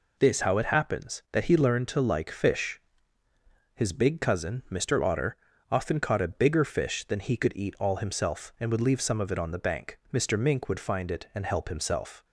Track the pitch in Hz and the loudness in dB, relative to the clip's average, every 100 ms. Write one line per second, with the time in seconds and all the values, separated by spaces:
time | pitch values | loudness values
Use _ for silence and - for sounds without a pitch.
0 | _ _ 135 - 95 98 117 151 - 80 | _ _ 4 4 2 2 2 0 0 -6
1 | - - _ - 110 170 131 120 123 147 | -6 -14 _ -2 4 4 6 2 0 0
2 | 123 78 - - 127 - - - _ _ | 0 0 -4 2 2 2 -6 -8 _ _
3 | _ _ _ _ _ _ _ - 110 - | _ _ _ _ _ _ _ -4 -4 2
4 | 131 160 - 92 80 123 - 92 - 143 | 2 2 0 0 -2 -8 -6 -6 0 0
5 | 87 80 85 - _ _ _ 123 - 156 | 2 0 -2 -6 _ _ _ -2 0 -2
6 | - 107 87 - 135 160 143 - 67 - | 0 0 0 2 4 4 2 0 -2 -4
7 | - 101 - 120 - - 98 - 98 - | -4 -4 -2 0 0 0 -6 -2 -2 -2
8 | 104 - 92 76 - _ 113 113 123 131 | -4 -2 -4 -4 -12 _ -2 2 2 2
9 | - 110 98 90 82 87 92 76 - - | 0 -2 -2 -2 -2 -2 -2 -4 -8 -18
10 | _ 127 - 104 139 135 - 92 - 98 | _ -2 0 2 2 0 -2 -4 -2 -4
11 | 87 85 - 104 92 87 - 78 - 80 | -2 -6 -6 -6 -2 -2 -2 -6 -2 -2
12 | 50 - _ | -4 -16 _